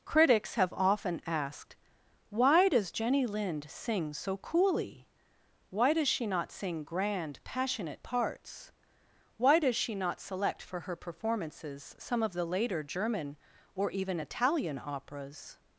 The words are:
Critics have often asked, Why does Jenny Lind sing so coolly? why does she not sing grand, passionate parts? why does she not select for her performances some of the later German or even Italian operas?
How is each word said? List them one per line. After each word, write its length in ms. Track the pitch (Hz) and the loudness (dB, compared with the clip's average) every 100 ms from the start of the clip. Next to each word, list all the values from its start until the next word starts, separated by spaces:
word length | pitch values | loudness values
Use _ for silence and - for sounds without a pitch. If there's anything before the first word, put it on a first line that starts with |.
Critics 500 | - 311 320 220 - | 2 6 8 6 2
have 180 | - 185 | 0 0
often 480 | - 190 208 190 170 | 4 2 2 0 -4
asked, 500 | - 165 139 - - - _ _ _ _ _ | -2 -2 -2 -8 -18 -20 _ _ _ _ _
Why 380 | 214 254 320 381 | 2 6 6 6
does 240 | 233 190 | 4 2
Jenny 340 | - 226 277 | -2 0 2
Lind 440 | 247 208 202 156 147 | 2 0 -2 -2 -6
sing 440 | - - 214 156 | -8 -2 0 0
so 240 | 147 - 196 | -4 -4 -4
coolly? 720 | - 339 392 262 110 127 - _ _ _ _ _ _ | 0 4 4 2 -2 -10 -20 _ _ _ _ _ _
why 240 | 190 262 | 2 2
does 160 | 330 285 | 2 0
she 180 | - 220 | -2 -2
not 240 | 185 - | -2 -4
sing 320 | - 190 165 | -6 -6 -4
grand, 560 | 147 170 208 196 156 139 | -4 -2 -2 -2 -4 -8
passionate 580 | - 254 262 - 165 - | -8 -4 -4 -4 -6 -8
parts? 680 | - 247 190 - - - - _ _ _ _ _ _ - | -4 -2 -2 -4 -14 -18 -18 _ _ _ _ _ _ 0
why 160 | 254 320 | 4 6
does 180 | 285 | 4
she 200 | 233 - | 0 -2
not 240 | 202 180 - | -2 -2 -4
select 420 | - 185 196 - | -6 -2 -2 -2
for 200 | - 180 | -8 -6
her 140 | 175 | -6
performances 1000 | 170 - - 220 226 160 - 156 139 - - | -6 -8 -4 -2 -2 -4 -8 -10 -10 -14 -18
some 240 | - 233 | -4 0
of 120 | 220 | 0
the 120 | 175 | -2
later 380 | 170 185 233 170 | -2 0 0 -2
German 540 | 147 180 220 208 143 147 _ - _ | -4 -4 -2 -2 -4 -10 _ -20 _
or 160 | - 196 | -2 -2
even 300 | 196 190 175 | 0 -2 -2
Italian 600 | 147 - 262 330 180 139 | -4 0 0 2 -2 -4
operas? 840 | 143 139 - 143 139 147 - - _ | -6 -8 -8 -10 -10 -12 -16 -20 _